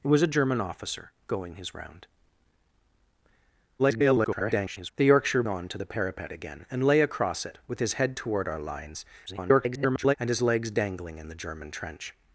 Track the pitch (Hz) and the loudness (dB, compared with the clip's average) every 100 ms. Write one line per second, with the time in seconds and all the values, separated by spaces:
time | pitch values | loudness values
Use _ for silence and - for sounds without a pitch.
0 | 147 147 165 147 131 123 95 82 98 - | 4 4 4 2 2 0 -2 -6 -10 -10
1 | 87 _ - 101 90 82 90 82 78 85 | -14 _ -6 -4 -4 -10 -12 -12 -14 -16
2 | - _ _ _ _ _ _ _ _ _ | -20 _ _ _ _ _ _ _ _ _
3 | _ _ _ _ _ _ _ _ 135 113 | _ _ _ _ _ _ _ _ 2 6
4 | 139 127 107 98 104 104 95 - 90 - | 4 4 2 0 0 0 -2 -8 -12 2
5 | 139 139 - 131 117 92 90 92 95 113 | 6 6 4 0 0 -4 -6 -8 -6 -2
6 | 95 - 87 78 78 73 - 127 135 151 | -4 -4 -10 -10 -12 -14 -8 0 4 4
7 | 147 - 101 82 - - - 123 117 - | 2 0 -2 -2 -8 -12 -12 -2 -2 0
8 | 131 131 120 104 92 80 73 73 76 - | -2 -2 -2 -2 -2 -4 -6 -8 -10 -14
9 | - - - 95 90 135 127 127 139 131 | -16 -20 -12 -8 4 4 4 -2 0 2
10 | 135 139 120 117 120 117 113 104 104 90 | 2 2 0 2 2 2 0 0 0 -2
11 | 87 80 78 80 82 78 76 - 85 73 | -10 -10 -12 -10 -10 -10 -10 -10 -10 -10
12 | - _ _ | -16 _ _